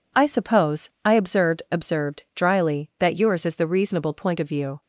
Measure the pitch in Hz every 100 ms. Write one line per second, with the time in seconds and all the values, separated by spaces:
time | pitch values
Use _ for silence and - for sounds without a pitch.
0 | _ 262 294 - - 220 156 151 - _
1 | 214 220 190 202 170 165 - 170 - 160
2 | 147 143 _ - 180 190 165 147 151 _
3 | 175 165 220 175 170 - 160 185 202 175
4 | 151 143 190 170 151 147 139 143